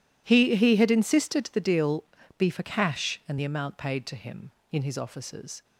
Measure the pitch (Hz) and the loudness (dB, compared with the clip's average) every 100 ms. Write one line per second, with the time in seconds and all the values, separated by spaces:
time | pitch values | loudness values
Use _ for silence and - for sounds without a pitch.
0 | _ _ - 240 247 214 233 208 220 226 | _ _ 4 6 6 4 4 6 4 4
1 | - 302 - 302 233 214 190 170 151 151 | 4 2 2 -6 -4 -4 0 2 2 -2
2 | _ _ - _ 185 - - - 190 131 | _ _ -20 _ -2 -2 -6 -2 -2 -2
3 | - - - 143 143 147 139 - 143 135 | -6 -8 -8 -6 -4 -4 -6 -8 -6 -6
4 | 117 123 123 98 135 _ _ 156 139 131 | -6 -14 -14 -14 -18 _ _ -4 -4 -6
5 | 120 - - - - - _ | -10 -12 -14 -14 -14 -18 _